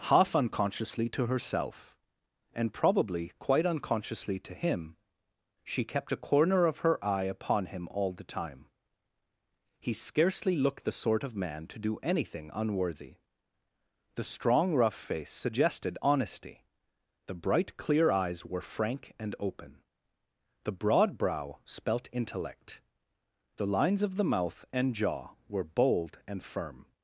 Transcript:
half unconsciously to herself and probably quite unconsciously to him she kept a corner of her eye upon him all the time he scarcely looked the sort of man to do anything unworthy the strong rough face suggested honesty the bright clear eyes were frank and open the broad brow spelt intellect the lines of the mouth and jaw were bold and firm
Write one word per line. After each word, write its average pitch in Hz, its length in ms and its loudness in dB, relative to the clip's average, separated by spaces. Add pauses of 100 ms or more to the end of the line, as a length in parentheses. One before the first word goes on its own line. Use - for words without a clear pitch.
half 170 300 6
unconsciously 113 720 0
to 120 180 0
herself 110 680 -4 (580)
and 117 200 -2
probably 104 640 2
quite 147 280 2
unconsciously 113 720 -2
to - 140 -12
him 87 440 -2 (680)
she - 300 -4
kept - 180 -4
a 139 60 0
corner 175 480 4
of 160 140 0
her 160 260 2
eye 98 180 2
upon 95 440 0
him 90 240 -6
all 98 200 0
the 92 140 -12
time 73 400 -8 (1120)
he 120 140 -4
scarcely 180 640 0
looked 135 260 0
the - 80 0
sort 110 320 0
of 123 120 -8
man 80 320 -4
to - 120 -12
do 107 240 -2
anything 131 500 -4
unworthy 92 640 -2 (1000)
the 120 80 -4
strong 151 500 2
rough 117 240 4
face - 340 -6
suggested 117 720 0
honesty - 640 -2 (640)
the 98 80 -6
bright 107 420 0
clear 151 340 2
eyes 90 320 0
were 90 240 -6
frank 117 520 -4
and 107 200 -4
open 73 440 -6 (800)
the 104 100 -4
broad 120 460 2
brow 78 480 -2
spelt - 440 -4
intellect 98 680 -6 (800)
the 101 100 0
lines 156 340 2
of 190 140 -2
the 190 140 2
mouth 90 420 0
and 127 220 0
jaw 82 400 -2 (160)
were 98 140 -2
bold 90 640 0
and 101 160 -8
firm 78 440 -8 (180)